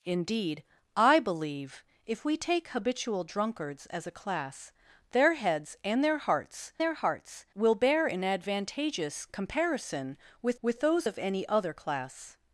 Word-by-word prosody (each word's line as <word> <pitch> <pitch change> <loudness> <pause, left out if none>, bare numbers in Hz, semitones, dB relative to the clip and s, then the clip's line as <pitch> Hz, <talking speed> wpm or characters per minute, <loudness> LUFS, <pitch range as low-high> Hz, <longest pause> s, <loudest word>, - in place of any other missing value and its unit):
Indeed, 175 -3 -2 0.3
I 265 +9 +9
believe, 150 - -5 0.2
if 225 +4 -5
we 305 +1 +2
take 345 +2 0
habitual 245 -5 -2
drunkards 170 -6 -4
as 170 -1 -6
a 175 - -11
class, 155 -9 -6 0.4
their 290 +7 +7
heads 155 - -1
and 220 +7 +2
their 310 0 +4
hearts 290 - -2
their 325 0 +2
hearts 310 - -3
will 225 +2 +5
bear 290 +8 +4
an 185 +1 -2
advantageous 195 - -2
comparison 200 - -2 0.2
with 245 +1 -1
with 235 0 -1
those 315 -1 +3
of 220 - -2
any 190 0 -2
other 205 -7 +1
class." 135 -4 -7
205 Hz, 145 wpm, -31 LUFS, 170-260 Hz, 0.4 s, I